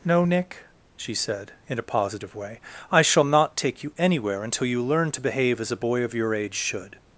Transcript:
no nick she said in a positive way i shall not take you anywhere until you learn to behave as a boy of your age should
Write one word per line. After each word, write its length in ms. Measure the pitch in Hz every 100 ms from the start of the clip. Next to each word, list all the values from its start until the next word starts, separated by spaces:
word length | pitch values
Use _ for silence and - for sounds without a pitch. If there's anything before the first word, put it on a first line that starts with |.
no 220 | 170 175
nick 400 | 175 180 180 - - _ _
she 200 | - -
said 380 | 107 - 101 104 - -
in 120 | 120
a 40 |
positive 520 | - 117 101 104 98
way 260 | 107 101 113 - - -
i 100 | 175
shall 240 | 156 -
not 320 | 143 151 156 -
take 260 | 139 -
you 100 | 147 -
anywhere 460 | 185 165 104 98
until 240 | 107 - 127
you 180 | 123
learn 260 | 123 156 165
to 80 | -
behave 380 | 127 117 127 117
as 120 | 110
a 60 | 113
boy 260 | 117 120
of 100 | 120
your 200 | 117 113
age 220 | 107 104
should 440 | - - 101 101 - _